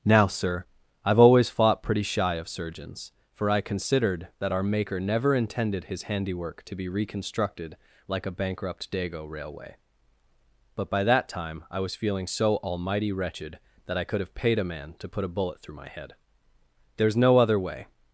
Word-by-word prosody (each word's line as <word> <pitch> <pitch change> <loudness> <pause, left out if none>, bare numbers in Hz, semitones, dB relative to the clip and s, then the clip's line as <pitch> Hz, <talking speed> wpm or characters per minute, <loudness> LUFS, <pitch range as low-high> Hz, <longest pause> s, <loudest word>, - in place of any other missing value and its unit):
Now, 110 0 +8
sir, 90 -1 -3 0.4
I've 105 +3 +4
always 120 0 +10
fought 110 -1 +3
pretty 105 -2 0
shy 90 -3 0
of 80 0 -7
surgeons, 85 -2 -9 0.2
for 105 0 0
I 105 0 +3
considered 100 -4 -1
that 100 0 -2
our 95 0 0
Maker 100 -1 -1
never 115 +9 +2
intended 110 -5 -2
His 95 -2 -7
handiwork 95 -5 -5
to 100 - -10
be 95 -1 -6
reconstructed 100 -3 -4 0.3
like 95 -1 -4
a 95 - -4
bankrupt 95 0 -6
Dago 85 -5 -5
railway. 75 -2 -11 1.0
But - - -5
by 100 0 +1
that 125 +5 +4
time 80 -2 -8
I 95 - -5
was 95 -1 -3
feeling 100 -4 -2
so 105 +3 +1
almighty 95 +3 -3
wretched 95 -2 -6 0.3
that - - -4
I - - -1
could - - -3
have - - -9
paid 115 -1 +1
a 105 - +1
man 80 -3 -9
to 100 - -11
put 100 - -5
a 95 - -4
bullet 90 0 -4
through 75 - -16
my 70 -1 -14
head. - - -13 0.8
'There's 110 +1 +2
no 125 +1 +8
other 110 -4 +6
way 90 -2 -7
95 Hz, 180 wpm, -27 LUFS, 90-105 Hz, 1.0 s, always